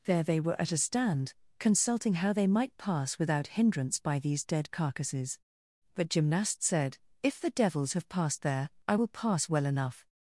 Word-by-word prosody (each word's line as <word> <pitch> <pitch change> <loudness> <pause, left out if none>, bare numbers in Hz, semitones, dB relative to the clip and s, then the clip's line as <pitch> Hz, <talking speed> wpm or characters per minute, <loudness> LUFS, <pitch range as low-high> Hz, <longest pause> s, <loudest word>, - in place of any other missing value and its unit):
There 180 -5 +3
they 160 0 +1
were 170 +2 -1
at 170 - -1
a 165 - 0
stand, 155 - +1 0.2
consulting 220 0 +3
how 195 +5 +1
they 205 -2 +2
might 235 +7 +2
pass 150 -10 -2
without 155 -3 -1
hindrance 195 - +2
by 150 -2 -1
these 145 0 -1
dead 155 -3 -3
carcasses. 140 -3 -3 0.6
But 175 -2 -2
Gymnast 165 +6 +1
said, 140 -7 +1 0.2
If 270 +1 0
the 335 - -2
devils 155 - +1
have 175 -3 -4
passed 165 -6 -1
there, 140 0 -2 0.2
I 210 - +4
will 225 +2 +3
pass 210 -9 0
well 150 -3 +1
enough. 135 -3 -3
165 Hz, 180 wpm, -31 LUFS, 145-205 Hz, 0.6 s, I